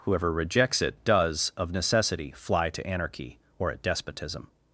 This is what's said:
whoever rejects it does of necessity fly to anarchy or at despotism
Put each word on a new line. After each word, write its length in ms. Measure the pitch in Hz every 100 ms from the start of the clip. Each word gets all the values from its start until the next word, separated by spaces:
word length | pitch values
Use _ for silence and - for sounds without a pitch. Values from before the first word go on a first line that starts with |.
whoever 280 | - 90 87
rejects 500 | 80 82 127 127 -
it 220 | 73 -
does 460 | - 101 82 78 -
of 160 | - 85
necessity 600 | 90 - 113 107 85 71
fly 380 | - - 90 82
to 140 | - -
anarchy 520 | 92 80 - 64 - _ _
or 120 | 87
at 120 | 60
despotism 680 | - 82 - - 76 80 - _ _